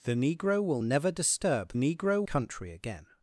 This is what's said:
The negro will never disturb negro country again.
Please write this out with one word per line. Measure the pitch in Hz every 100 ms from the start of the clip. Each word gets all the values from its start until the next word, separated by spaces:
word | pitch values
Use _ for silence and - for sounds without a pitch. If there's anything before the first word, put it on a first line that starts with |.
The | -
negro | 120 135 165 196 202
will | 196 127
never | 113 139 180
disturb | 175 - - 190 123 92
negro | 120 135 165 196 202
country | 202 143 110 - 90
again. | 85 117 95 76 _